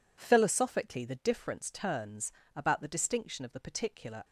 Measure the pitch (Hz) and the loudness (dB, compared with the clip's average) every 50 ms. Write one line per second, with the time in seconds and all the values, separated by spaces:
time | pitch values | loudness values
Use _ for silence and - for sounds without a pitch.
0 | _ _ _ - - - 247 226 220 175 - - 254 247 - 196 - - - 127 | _ _ _ -20 4 6 8 8 8 6 4 2 0 0 0 -4 -4 -4 -8 -8
1 | 120 117 131 - _ 226 233 - - - 113 - - - - - - 196 156 123 | -6 -6 -8 -2 _ -2 -2 0 -4 -8 -8 -6 -8 -12 -8 -4 -2 -2 -2 -2
2 | 107 104 107 104 - - - - _ _ _ 147 143 160 147 - - 147 - 160 | -4 -8 -8 -10 -10 -10 -10 -16 _ _ _ -2 2 2 2 2 0 -6 -4 -2
3 | - - 240 233 - - - - 131 120 _ 131 - - - - - 220 _ - | 0 0 0 -2 -2 -6 -10 -10 -10 -10 _ -12 -12 -8 -6 -4 -4 -4 _ -8
4 | - 120 110 110 - _ | -12 -10 -10 -10 -12 _